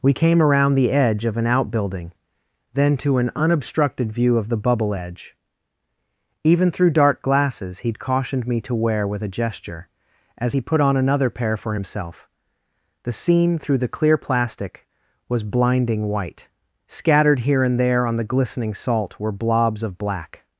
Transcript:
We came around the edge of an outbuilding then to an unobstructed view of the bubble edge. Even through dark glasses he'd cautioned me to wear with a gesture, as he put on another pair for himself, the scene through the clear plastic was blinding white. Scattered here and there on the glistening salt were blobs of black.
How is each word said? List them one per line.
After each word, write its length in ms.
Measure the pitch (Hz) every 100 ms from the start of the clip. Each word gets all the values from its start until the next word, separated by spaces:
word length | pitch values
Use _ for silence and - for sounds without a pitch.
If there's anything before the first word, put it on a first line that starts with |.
We 120 | 135
came 280 | 139 165 170
around 340 | 151 139 139
the 160 | 135 120
edge 340 | 139 123 107
of 120 | 113 110
an 80 |
outbuilding 640 | 117 127 123 110 101 92 85 _ _ _ _ _ _
then 220 | - 147
to 220 | 143 143 131
an 120 | 123
unobstructed 760 | - 160 165 - - 143 - 113
view 240 | 110 123 117
of 100 | 104
the 80 |
bubble 400 | 113 123 117 107
edge. 420 | 95 90 87 - _ _ _ _ _ _ _ _ _ _ _
Even 260 | 156 170 180
through 220 | - 180
dark 280 | 151 143 -
glasses 560 | 135 139 143 - 92 90
he'd 180 | 117 110
cautioned 480 | - 131 131 131
me 160 | 120 120
to 140 | -
wear 320 | 117 113 107 101
with 160 | 101
a 40 | 104
gesture, 640 | 98 117 - - 82 - _ _ _ _ -
as 160 | 120
he 80 | 135
put 220 | - 160
on 160 | 139 135
another 320 | 131 139 127
pair 260 | - 117
for 200 | 110 113
himself, 540 | 107 98 104 85 - _ _ _ _ _ _ _ _
the 80 | -
scene 480 | - - 170 170 170
through 180 | - 135
the 100 | 120
clear 300 | - 151 156
plastic 680 | - 127 120 - 98 - _ _ _ _ _
was 140 | 123
blinding 640 | 104 123 123 127 117 107 107
white. 400 | 104 90 - - _ _ _ _
Scattered 540 | - - 151 151 139
here 220 | 120 139
and 160 | 127 123
there 280 | 123 123 123
on 80 |
the 80 | 117
glistening 500 | 110 131 123 - 110
salt 460 | 101 - 113 95 -
were 120 | 107
blobs 520 | 98 113 113 117 107
of 160 | 107 90
black. 460 | 104 92 82 - _